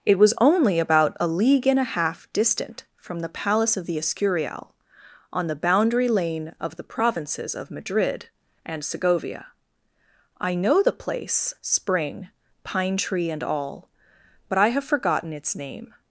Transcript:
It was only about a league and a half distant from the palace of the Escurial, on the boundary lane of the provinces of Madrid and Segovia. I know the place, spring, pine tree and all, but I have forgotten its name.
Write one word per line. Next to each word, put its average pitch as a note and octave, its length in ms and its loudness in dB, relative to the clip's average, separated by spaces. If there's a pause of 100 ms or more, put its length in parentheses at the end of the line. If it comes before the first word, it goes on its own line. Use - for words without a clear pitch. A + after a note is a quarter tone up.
It G3+ 120 6
was G#3 220 8
only B3+ 400 4
about D#3+ 400 4
a F3 80 2
league B3 400 4
and C4 120 4
a B3+ 120 -2
half E3 420 -4
distant - 520 -2 (120)
from E3+ 220 -8
the E3 100 -4
palace A3 480 0
of F3 80 -6
the E3+ 120 -2
Escurial, E3+ 760 -2 (580)
on F3 160 -2
the D#3 80 -2
boundary A3 520 2
lane E3 520 -2
of E3 160 -6
the - 80 -12
provinces F3+ 720 -4
of - 180 -8
Madrid D#3 560 -2 (380)
and D#3+ 180 -8
Segovia. - 640 -2 (920)
I F3+ 160 0
know A3 260 4
the G4 100 4
place, - 680 -6
spring, - 680 -4 (340)
pine F#3+ 340 -2
tree F3+ 320 -2
and D#3 140 -6
all, C#3+ 460 -6 (600)
but F#3+ 80 0
I G3+ 120 6
have C4 140 -2
forgotten F3 500 0
its - 220 -6
name. C#3 380 -12 (180)